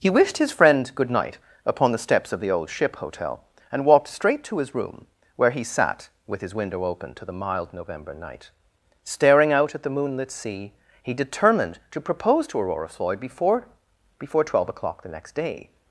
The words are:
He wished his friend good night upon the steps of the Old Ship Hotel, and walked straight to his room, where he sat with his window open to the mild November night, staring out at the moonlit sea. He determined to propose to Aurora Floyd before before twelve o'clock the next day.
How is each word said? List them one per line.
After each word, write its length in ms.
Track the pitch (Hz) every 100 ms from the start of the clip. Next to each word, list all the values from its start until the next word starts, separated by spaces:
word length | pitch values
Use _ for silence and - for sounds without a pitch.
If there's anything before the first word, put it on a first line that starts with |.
He 80 | 190
wished 300 | 214 381 -
his 120 | 294
friend 400 | - 160 139 123
good 160 | - 123
night 260 | 120 64 - _ _
upon 280 | - - 131
the 120 | 113
steps 300 | - 113 -
of 60 | 90
the 100 | 98
Old 220 | 90 78
Ship 240 | - 143
Hotel, 480 | - 73 - 80 62 _ _ _
and 140 | 131
walked 220 | 139 147 -
straight 360 | - 202 294
to 120 | - 190
his 160 | 131
room, 320 | 123 95 - - _ _
where 160 | - 123
he 120 | 123
sat 460 | 113 - 82 - - _
with 160 | - 101
his 140 | 95
window 300 | 107 101 90
open 280 | 90 87 64
to 120 | 64
the 140 | 92 92
mild 320 | 98 92 85
November 440 | 90 87 78 76
night, 340 | 76 82 57 - _ _ _ _ _
staring 500 | - - 139 143 151
out 220 | 143 147
at 80 | 147
the 80 | 143
moonlit 400 | 139 143 131 131
sea. 400 | - 113 98 101 _ _ _
He 100 | -
determined 640 | 127 135 - 208 220 90 85 _
to 100 | -
propose 460 | - - 214 311 302
to 120 | 123
Aurora 300 | 95 78 82
Floyd 300 | - 90 101
before 480 | 127 - 175 233 240 _ _ _ _ _
before 260 | 143 156
twelve 260 | 151 104 90
o'clock 340 | - 82 85
the 60 | 92
next 260 | 78 -
day. 360 | - 160 82 - _ _